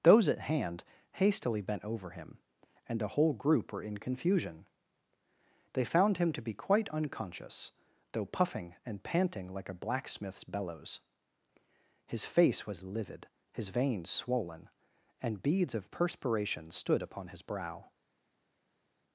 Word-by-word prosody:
Those 205 Hz, +3 st, +11 dB
at -, -, +3 dB
hand 110 Hz, -, -1 dB, 0.3 s
hastily 190 Hz, -, +3 dB
bent 100 Hz, -1 st, -3 dB
over 105 Hz, -4 st, -5 dB
him, 80 Hz, -4 st, -13 dB, 0.5 s
and 115 Hz, -1 st, -1 dB
the 105 Hz, -2 st, -1 dB
whole 155 Hz, +5 st, +5 dB
group 140 Hz, 0 st, +3 dB
were -, -, -5 dB
in 105 Hz, -1 st, -5 dB
confusion. 130 Hz, -, 0 dB, 1.1 s
They 130 Hz, -, +2 dB
found 185 Hz, -, +5 dB
him 170 Hz, -2 st, +3 dB
to -, -, -5 dB
be 115 Hz, -1 st, -4 dB
quite 200 Hz, -, +3 dB
unconscious, 145 Hz, -, -4 dB, 0.4 s
though -, -, -1 dB
puffing 85 Hz, 0 st, -1 dB
and 105 Hz, -5 st, -7 dB
panting 110 Hz, -, 0 dB
like 95 Hz, 0 st, -7 dB
a -, -, -4 dB
blacksmith's 105 Hz, -1 st, -3 dB
bellows. 90 Hz, -6 st, -5 dB, 1.1 s
His -, -, -3 dB
face -, -, +5 dB
was 100 Hz, -4 st, -7 dB
livid, 100 Hz, +1 st, -6 dB, 0.3 s
his 105 Hz, -, -3 dB
veins 120 Hz, -6 st, +1 dB
swollen, 110 Hz, -10 st, -1 dB, 0.5 s
and 110 Hz, -5 st, -3 dB
beads 175 Hz, 0 st, +3 dB
of 100 Hz, -3 st, -5 dB
perspiration 110 Hz, -, 0 dB
stood -, -, +2 dB
upon -, -, -8 dB
his -, -, -11 dB
brow. -, -, -6 dB
110 Hz, 140 wpm, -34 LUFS, 95-155 Hz, 1.1 s, Those